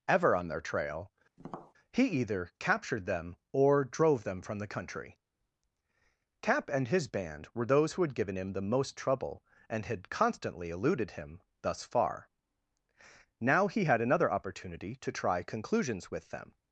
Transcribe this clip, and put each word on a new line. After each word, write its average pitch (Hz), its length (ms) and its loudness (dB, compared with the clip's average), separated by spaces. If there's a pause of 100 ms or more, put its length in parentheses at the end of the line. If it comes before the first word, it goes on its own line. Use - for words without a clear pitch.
Ever 160 280 6
on 87 120 0
their 80 140 -4
trail, 80 500 -4 (800)
he 262 160 4
either 107 500 -2
captured 175 460 0
them 87 320 -4 (160)
or 139 320 6
drove 143 400 2
them 92 160 -4
from 104 200 -6
the 104 80 -6
country. 78 500 -8 (1200)
Cap 262 300 0
and 135 180 0
his 175 180 2
band 80 460 -6
were 117 140 -2
those 147 260 4
who 190 100 0
had 147 120 0
given 98 240 -2
him 95 160 -4
the 98 80 -2
most 123 340 0
trouble 127 480 -2 (240)
and 110 160 -4
had 92 240 -6
constantly 104 640 -2
eluded 107 400 0
him, 73 320 -12 (180)
thus - 240 -4
far. - 460 0 (1080)
Now 160 300 4
he 202 160 0
had 131 160 6
another 139 320 2
opportunity 92 640 -6
to - 160 -6
try 90 300 0
conclusions 117 680 -2
with - 200 -8
them. - 240 -12 (180)